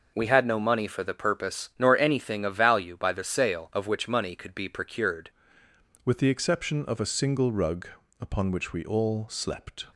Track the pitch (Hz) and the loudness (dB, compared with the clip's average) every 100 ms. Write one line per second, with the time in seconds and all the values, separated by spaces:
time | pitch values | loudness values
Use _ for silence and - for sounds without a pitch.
0 | _ 107 113 131 123 110 110 117 104 - | _ -4 4 4 4 0 2 0 0 -6
1 | 95 92 107 101 95 - - - 127 127 | -6 -2 -2 -2 -6 -8 -12 2 4 6
2 | 151 135 - 107 101 98 117 110 87 87 | 4 2 -2 -4 -4 4 4 4 0 -2
3 | 92 92 92 - 120 85 82 101 98 104 | -2 -2 -4 0 2 0 -4 -6 -2 -2
4 | - 120 95 87 - - 95 - 90 - | 0 -2 -2 -8 -12 -8 -8 -8 -8 -2
5 | 104 82 - _ _ _ _ _ _ _ | -2 -2 -12 _ _ _ _ _ _ _
6 | - 120 135 131 - 170 - 151 139 113 | -2 2 2 2 0 0 -2 -4 -4 -4
7 | 104 - 139 135 127 107 82 87 - - | -2 0 0 2 2 2 0 -2 -8 -20
8 | _ _ - - 95 90 - 87 78 110 | _ _ -6 -2 0 -2 -4 -8 -2 0
9 | 110 110 110 - - - - - - | 0 -2 -6 -6 -6 -6 -10 -16 -16